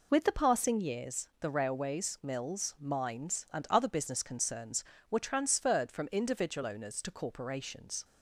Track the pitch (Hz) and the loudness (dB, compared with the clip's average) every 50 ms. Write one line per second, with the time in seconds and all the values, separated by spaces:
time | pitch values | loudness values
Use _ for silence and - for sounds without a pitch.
0 | _ _ 277 311 - 427 403 - - 262 247 - - 254 233 214 190 147 120 120 | _ _ 4 6 6 4 2 6 6 6 6 6 4 2 2 2 0 -2 -2 -4
1 | 123 131 123 - - _ _ _ - 156 139 147 139 131 131 131 139 139 143 165 | -4 -6 -6 -6 -8 _ _ _ -4 0 2 2 2 2 0 0 -2 -2 -2 -2
2 | 165 - - - - 139 131 123 120 143 185 202 - - - - 147 143 143 135 | -2 -4 -6 -6 -6 -4 -4 -2 -2 -4 -4 -4 -4 -4 -4 -6 -4 -2 0 0
3 | 127 123 113 120 143 175 - - - - - 156 151 - - 240 254 208 - 156 | 0 0 -2 -4 -4 -4 -4 -4 -4 -6 -8 -8 -2 4 4 4 4 4 0 -2
4 | - - 127 - - - 127 117 - - 120 117 117 110 113 - - - - - | -2 -2 -4 -4 -4 -4 -4 -2 -2 -2 -2 -6 -8 -4 -6 -6 -6 -6 -20 -20
5 | _ _ 214 226 - - 277 269 277 269 - - - 262 220 151 123 - - - | _ _ -2 -2 0 0 -2 0 2 2 2 2 4 4 4 4 2 0 -4 -6
6 | 151 - - 196 240 240 254 - 185 160 - 147 135 113 101 107 113 104 - - | -6 -2 0 0 0 0 0 0 0 -2 0 -4 -4 -4 -4 -4 -8 -8 -8 -6
7 | - 185 - - 160 120 - - 123 123 135 135 - - - - - - - - | -6 -6 -6 -4 -6 -6 -6 -6 -6 -4 -4 -4 -6 -8 -10 -12 -10 -8 -8 -8
8 | - _ _ _ | -8 _ _ _